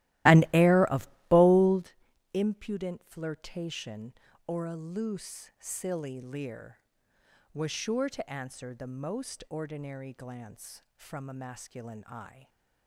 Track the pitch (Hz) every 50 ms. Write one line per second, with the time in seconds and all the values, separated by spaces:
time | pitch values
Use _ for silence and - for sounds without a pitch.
0 | _ _ _ _ _ 156 165 160 160 - - 165 175 175 180 185 190 - 135 135
1 | - - _ _ _ _ 170 170 180 180 185 190 190 190 190 185 175 - _ _
2 | _ _ _ _ _ _ - 190 202 214 202 208 - - 208 185 185 180 175 -
3 | _ _ - 165 160 160 151 _ - - - 175 170 165 - - - 120 107 107
4 | 107 123 _ _ _ _ _ _ _ - 170 170 170 165 165 160 160 165 175 208
5 | 226 220 208 180 - - - - - _ _ _ - - - - - 185 180 165
6 | 151 135 131 127 120 127 135 143 143 127 113 117 110 120 123 _ _ _ _ _
7 | _ _ _ _ _ _ _ _ _ _ _ 147 156 151 - - - - 226 247
8 | 269 277 - - - - 139 139 131 131 - - 131 123 127 120 131 127 127 135
9 | 139 156 202 254 262 - - _ - _ 151 156 156 147 151 147 143 139 139 135
10 | 135 135 123 - 131 123 123 123 120 107 - - - - - - _ _ _ _
11 | - - - 143 135 135 131 131 131 127 123 - - - _ 127 113 117 113 110
12 | 98 - 127 117 101 - - 131 131 _ _ _ _ _ _ _ _